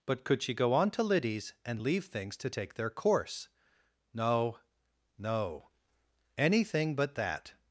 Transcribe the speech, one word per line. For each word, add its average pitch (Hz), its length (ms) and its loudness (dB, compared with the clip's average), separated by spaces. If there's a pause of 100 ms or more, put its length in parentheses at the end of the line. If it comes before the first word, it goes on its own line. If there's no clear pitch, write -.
But 131 180 -2
could 135 180 2
she - 120 -4
go 123 200 2
on 180 180 4
to - 120 -2
Liddy's 120 500 0 (120)
and 117 140 -4
leave 151 260 0
things 101 340 -8
to 131 120 -4
take 101 260 -6
their 113 160 -2
course? - 580 0 (640)
No, 117 480 2 (580)
no; 104 460 -2 (720)
anything 156 580 2
but 139 200 0
that. 92 400 -4 (160)